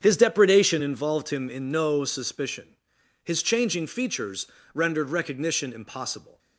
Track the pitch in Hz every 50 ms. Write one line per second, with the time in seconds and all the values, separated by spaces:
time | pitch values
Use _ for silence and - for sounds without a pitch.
0 | - 214 196 - 233 226 - 202 208 185 190 202 196 - 170 151 147 143 139 113
1 | 143 151 151 151 - - 147 135 131 127 120 131 135 131 147 160 160 151 147 143
2 | 139 131 - 135 123 - - - 139 127 - - - _ _ _ _ _ _ _
3 | _ _ _ _ _ - 170 - - - 226 233 247 208 - 170 160 - - 240
4 | 254 226 - - 113 101 95 - - - - - - - _ 143 165 165 160 156
5 | 147 131 151 175 160 - 139 127 151 165 151 - 147 131 117 113 107 - - 131
6 | 127 - - - 78 - - _ _ _ _